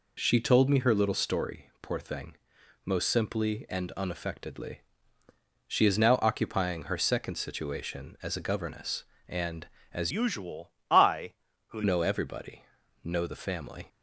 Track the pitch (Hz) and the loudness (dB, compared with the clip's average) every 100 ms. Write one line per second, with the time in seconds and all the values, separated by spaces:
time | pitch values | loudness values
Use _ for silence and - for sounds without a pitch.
0 | _ - - 120 - 127 135 139 127 104 | _ -4 2 2 6 6 6 4 4 4
1 | 101 95 - 90 78 - - _ - 87 | 2 0 0 -2 -2 -8 -18 _ -6 -6
2 | - 139 78 - _ _ - _ - 92 | -6 -10 -10 -16 _ _ -20 _ -2 0
3 | - 120 107 113 110 107 - 92 90 - | 2 2 2 0 0 -2 -4 -4 -4 -2
4 | 95 87 98 - - 71 - - _ _ | -4 -4 -6 -6 -10 -8 -10 -10 _ _
5 | _ _ - _ _ _ _ - 107 98 | _ _ -20 _ _ _ _ 4 4 6
6 | 110 127 110 - 110 98 90 85 78 90 | 6 6 2 0 -2 0 0 -2 -4 -2
7 | - 120 - 87 - - 73 71 - 69 | 0 -2 -2 -6 -8 -6 -6 -6 -6 -10
8 | 76 - 87 90 85 98 85 - - - | -12 -10 -8 -6 -2 -2 -4 -8 -8 -8
9 | - _ - 90 85 82 - - - - | -10 _ -8 -4 -4 -6 -12 -20 -10 -6
10 | - 196 240 120 90 80 85 _ _ 175 | -4 -2 -2 -4 -8 -10 -12 _ _ 6
11 | 117 80 90 _ _ _ _ 110 104 90 | 6 4 -8 _ _ _ _ -2 2 4
12 | 85 104 76 - - - _ _ _ _ | 2 0 -4 -6 -10 -16 _ _ _ _
13 | 85 87 85 - - 87 71 - 80 _ | -4 -2 -2 -6 -6 -6 -8 -12 -16 _